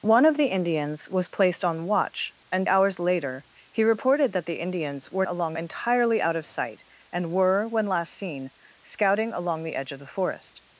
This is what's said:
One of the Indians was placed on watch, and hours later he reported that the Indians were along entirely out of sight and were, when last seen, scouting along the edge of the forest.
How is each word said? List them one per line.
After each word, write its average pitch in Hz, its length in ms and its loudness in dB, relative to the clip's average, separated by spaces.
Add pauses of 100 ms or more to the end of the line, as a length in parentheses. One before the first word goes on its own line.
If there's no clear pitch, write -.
One 226 220 6
of 302 100 6
the 285 120 4
Indians 156 640 -2
was 185 180 0
placed 185 360 2
on 165 220 -2
watch, - 500 -2 (160)
and 185 160 0
hours 190 320 2
later 165 440 -2 (280)
he 226 100 0
reported 226 520 2
that 175 120 -2
the 170 140 -4
Indians 156 500 -4
were 190 160 0
along 165 300 -2
entirely 233 680 0
out 165 140 0
of 160 100 -2
sight - 380 -6 (280)
and 170 200 -2
were, 190 360 2
when 220 200 0
last 170 260 -2
seen, 139 380 -8 (320)
scouting 208 500 0
along 170 300 -2
the 165 100 -6
edge 139 180 -6
of 139 60 -10
the 139 80 -14
forest. - 560 -4 (180)